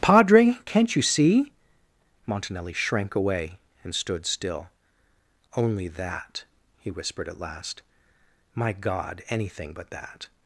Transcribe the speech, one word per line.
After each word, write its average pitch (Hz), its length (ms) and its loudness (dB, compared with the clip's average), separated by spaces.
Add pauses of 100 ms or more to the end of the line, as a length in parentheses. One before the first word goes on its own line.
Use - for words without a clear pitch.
"Padre, 220 640 8
can't 233 300 2
you 143 60 4
see" 185 440 4 (800)
Montanelli 90 460 -6
shrank 101 420 -4
away, 95 440 -2 (240)
and 87 100 -10
stood 87 320 -6
still. 87 440 -6 (840)
"Only 110 320 0
that!" - 580 -10 (340)
he - 100 -8
whispered 82 400 -8
at 85 100 -14
last. 80 440 -12 (720)
"My 117 180 -2
God, 95 560 -6
anything 98 440 -6
but 82 220 -16
that! - 380 -14 (160)